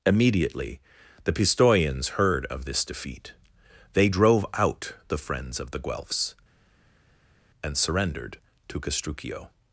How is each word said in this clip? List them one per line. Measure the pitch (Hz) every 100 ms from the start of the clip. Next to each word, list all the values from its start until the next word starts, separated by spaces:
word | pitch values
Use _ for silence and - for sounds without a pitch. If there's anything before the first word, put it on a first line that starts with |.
Immediately | - 101 123 98 71 69 60 62 _ - - -
the | -
Pistoians | 82 98 - 123 104 76 65 65
heard | - 98 76 65
of | 65
this | 65 65
defeat | - - 71 60 - - _ _ _ - -
they | - 101
drove | 92 110 117 -
out | - 95 - - - _
the | 73
friends | - 67 64 64
of | 65
the | 71
Guelphs, | 67 58 - - - - _ _ _ _ _ _ _ _ _ _ _ _
and | 76 71
surrendered | - 87 95 67 58 - _ _ -
to | -
Castruccio. | - - - 73 - 78 95 _ _